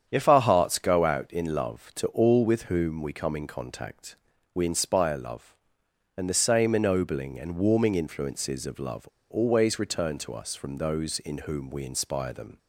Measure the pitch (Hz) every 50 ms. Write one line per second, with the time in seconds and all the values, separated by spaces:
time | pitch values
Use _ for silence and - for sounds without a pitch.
0 | _ _ 123 135 - 160 147 135 117 117 95 90 85 - - - - 98 90 87
1 | 82 80 71 67 - _ - 85 85 80 78 73 64 58 57 57 - - _ -
2 | - - - - 113 117 120 123 117 107 113 113 - - 92 87 85 82 80 80
3 | 76 73 73 - - 80 76 76 76 71 - 67 62 64 - - 58 52 - _
4 | - - - _ _ _ _ _ _ _ _ 90 87 85 85 - - - 104 95
5 | 87 78 73 67 62 58 60 58 _ _ _ _ _ _ _ _ _ _ _ _
6 | _ _ _ - 92 90 90 - - - 117 117 113 113 110 107 107 101 92 92
7 | 90 80 80 67 67 69 65 62 71 85 87 85 98 107 113 113 113 110 98 87
8 | 80 71 - - 71 69 - - - - 67 65 71 73 65 - 69 64 58 53
9 | - - _ _ _ _ - 110 113 123 117 113 110 110 - - 104 - - -
10 | 85 80 76 69 - - 57 57 50 - - - - 69 69 67 80 78 78 80
11 | 80 76 - - - 82 76 71 - - 76 71 67 65 69 69 67 64 65 -
12 | - _ 71 67 65 64 60 - 57 53 - _ _